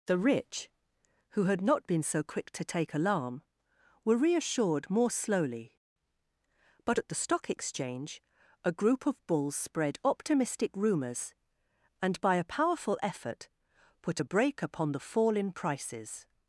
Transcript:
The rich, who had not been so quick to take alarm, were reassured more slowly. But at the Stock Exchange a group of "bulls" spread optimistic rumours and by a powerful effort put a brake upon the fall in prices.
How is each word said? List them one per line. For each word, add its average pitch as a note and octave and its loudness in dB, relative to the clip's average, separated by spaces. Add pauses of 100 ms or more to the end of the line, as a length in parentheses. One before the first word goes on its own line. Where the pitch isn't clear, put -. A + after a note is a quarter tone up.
The F#3 4
rich, - 0 (580)
who G3+ 0
had F#3 2
not G3+ 2
been E3 2
so D3+ -2
quick - -8
to - -8
take E3+ -4
alarm, D3+ -2 (600)
were A3 4
reassured B3 2
more A3+ 4
slowly. B2+ -2 (1040)
But A#3+ 2
at - -2
the E3 -6
Stock - -2
Exchange B2+ -6 (440)
a F3+ 2
group G#3+ 2
of - -4
"bulls" C#3+ 0
spread - -2
optimistic - 2
rumours E3 0 (640)
and F#3 0
by F#3 4
a F3 2
powerful D4+ 0
effort - -6 (520)
put - -4
a D3+ 0
brake G#3+ 0
upon D3+ -2
the C3+ -2
fall A3+ 0
in G3 -2
prices. B2 -6 (220)